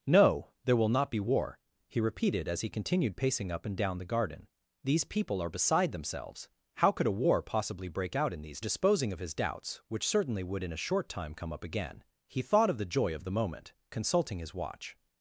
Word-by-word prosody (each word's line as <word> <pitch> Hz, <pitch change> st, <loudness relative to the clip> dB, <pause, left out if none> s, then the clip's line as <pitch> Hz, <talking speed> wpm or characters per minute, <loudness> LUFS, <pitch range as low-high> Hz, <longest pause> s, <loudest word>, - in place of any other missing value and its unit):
"No, -, -, +7 dB, 0.2 s
there 125 Hz, -, +6 dB
will 110 Hz, -2 st, +4 dB
not 135 Hz, +5 st, +2 dB
be 110 Hz, -, 0 dB
war," 100 Hz, -, 0 dB, 0.3 s
he 115 Hz, -, -1 dB
repeated 110 Hz, -5 st, 0 dB
as 85 Hz, 0 st, -1 dB
he 110 Hz, -, -4 dB
continued 115 Hz, -, 0 dB
pacing 125 Hz, -7 st, 0 dB
up 85 Hz, +5 st, -5 dB
and 100 Hz, -2 st, -4 dB
down 95 Hz, -3 st, -1 dB
the 90 Hz, -, -8 dB
garden. 115 Hz, +3 st, -2 dB, 0.4 s
"These 150 Hz, +4 st, +3 dB
people 140 Hz, -, -2 dB
are 85 Hz, -, -2 dB
beside -, -, +3 dB
themselves. -, -, -7 dB, 0.3 s
How -, -, +7 dB
could -, -, -1 dB
a -, -, +3 dB
war -, -, +3 dB
possibly 90 Hz, +1 st, -3 dB
break 90 Hz, +1 st, -4 dB
out -, -, +1 dB
in 80 Hz, -, -8 dB
these 75 Hz, -1 st, -10 dB
disposing 130 Hz, -, +2 dB
of 90 Hz, -, -8 dB
his 85 Hz, -5 st, -5 dB
doubts, -, -, -4 dB
which 110 Hz, -1 st, -3 dB
certainly 120 Hz, -, +2 dB
would 95 Hz, +1 st, -4 dB
in 85 Hz, -, -5 dB
a 80 Hz, -, -4 dB
short 190 Hz, 0 st, 0 dB
time 75 Hz, 0 st, -6 dB
come 85 Hz, 0 st, -8 dB
up 75 Hz, -, -9 dB
again, -, -, -5 dB, 0.2 s
he 130 Hz, -, -3 dB
thought 215 Hz, -, +5 dB
of -, -, -2 dB
the 105 Hz, -, -3 dB
joy 85 Hz, -2 st, +1 dB
of 80 Hz, -, -9 dB
the 95 Hz, -, -6 dB
moment, 100 Hz, -7 st, -3 dB, 0.2 s
consulting 110 Hz, -, 0 dB
his 80 Hz, -, -9 dB
watch. -, -, -8 dB
100 Hz, 220 wpm, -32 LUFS, 90-125 Hz, 0.4 s, No